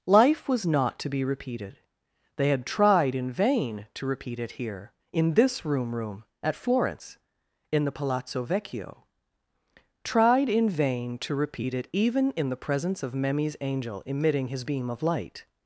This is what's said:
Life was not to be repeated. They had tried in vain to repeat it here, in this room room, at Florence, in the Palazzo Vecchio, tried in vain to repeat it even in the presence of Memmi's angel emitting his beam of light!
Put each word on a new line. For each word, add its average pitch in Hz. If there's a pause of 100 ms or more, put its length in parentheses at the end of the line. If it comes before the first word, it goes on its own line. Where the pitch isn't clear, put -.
Life 233
was 247
not 147
to 143
be 135
repeated. 120 (580)
They 143
had 131
tried 185
in 127
vain 135
to -
repeat 127
it 117
here, 104 (200)
in 160
this 254
room 131
room, 110 (180)
at 151
Florence, 202 (540)
in 151
the 143
Palazzo 131
Vecchio, 131 (1000)
tried 247
in 220
vain 123
to -
repeat 131
it 127
even 240
in 139
the 127
presence 151
of 123
Memmi's 143
angel 127
emitting 139
his 127
beam 123
of 117
light! 151 (180)